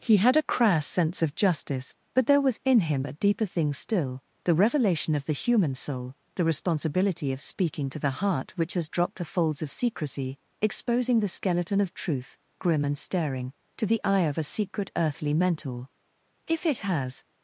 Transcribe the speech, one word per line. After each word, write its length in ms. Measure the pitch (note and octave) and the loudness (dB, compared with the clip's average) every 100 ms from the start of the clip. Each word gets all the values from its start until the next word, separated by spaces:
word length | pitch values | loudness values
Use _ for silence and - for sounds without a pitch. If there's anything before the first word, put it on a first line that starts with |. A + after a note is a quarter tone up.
He 140 | - G#3 | 4 4
had 180 | A3+ | 6
a 60 | C#4 | 2
crass 460 | - - A3+ D#3+ - | 0 2 2 2 0
sense 340 | - D#3+ - | 0 0 0
of 140 | D#3+ | -2
justice, 600 | - G3 D#3+ - C3 - - _ | 2 2 2 -2 -4 -4 -10 _
but 100 | - | 0
there 160 | A#3+ C#4+ | 4 4
was 180 | C#4 - | 2 0
in 140 | C4+ B3 | 2 2
him 260 | D#3+ C#3 | 4 0
a 80 | C3 | -2
deeper 320 | C#3+ G3+ G3+ | 0 0 0
thing 260 | G#3 - D3+ | -2 0 0
still: 520 | C#3+ - G#3 C3+ B2+ _ _ | -2 -2 -2 -2 -6 _ _
the 100 | - | 0
revelation 580 | D#3+ A3 D4 A3 E3 - | 2 2 2 2 2 0
of 120 | D3+ | -2
the 140 | C#3 D3 | -2 -4
human 360 | - A#3+ D#3 | 2 2 2
soul, 400 | B2+ - B2+ B2 - _ - | -2 -4 -4 -6 -12 _ -2
the 100 | E3 | 0
responsibility 880 | D#3 F3+ D#3 D3+ F3+ G3 - C#3 | 0 0 -2 0 0 0 -2 -4
of 80 | C3 | -4
speaking 480 | - - E3+ - C#3 | -6 -2 -2 -2 -6
to 100 | D3 | -2
the 220 | C#3+ C3+ | -4 0
heart 320 | G3+ C#3+ - - | 0 0 -4 -4
which 200 | E3 F3+ | -2 -2
has 120 | D#3 | -2
dropped 300 | - F3 - | -2 -2 -4
the 80 | F3 | -4
folds 360 | - D#3+ D3+ | 0 0 -2
of 80 | C#3+ | -4
secrecy, 680 | - A#3+ - D3 - C3 C3+ _ _ | -2 -2 -2 -6 -4 -6 -8 _ _
exposing 580 | G#3+ - - A#3+ B3 A#3 | -2 0 0 0 2 2
the 80 | G3+ | 2
skeleton 540 | - F#3+ F3 E3+ G3 | -2 0 0 0 0
of 120 | G3 | 0
truth, 440 | - - C3+ B2+ - _ _ | -4 -2 -2 -4 -20 _ _
grim 260 | F3 D3+ C#3+ | 0 2 0
and 120 | C#3+ | -2
staring, 540 | - F3+ D3+ C3 B2+ - _ - | -2 -2 -2 -4 -6 -10 _ -6
to 100 | F#3 | 0
the 140 | A3+ | 0
eye 240 | G3 G3 D#3+ | 2 2 2
of 120 | D3 | 0
a 60 | |
secret 460 | D3+ - G3+ - G3 - | -2 -2 -2 -4 -4 0
earthly 380 | D#3+ - D3 | -2 0 0
mentor. 560 | D#3 F3+ D#3+ C3+ B2 B2+ _ _ _ _ _ - | 2 2 0 -4 -8 -10 _ _ _ _ _ -4
"If 180 | E4 E4+ | -2 0
it 120 | B3+ | -2
has 480 | G3+ D#3 B2+ - _ _ | 0 0 0 -6 _ _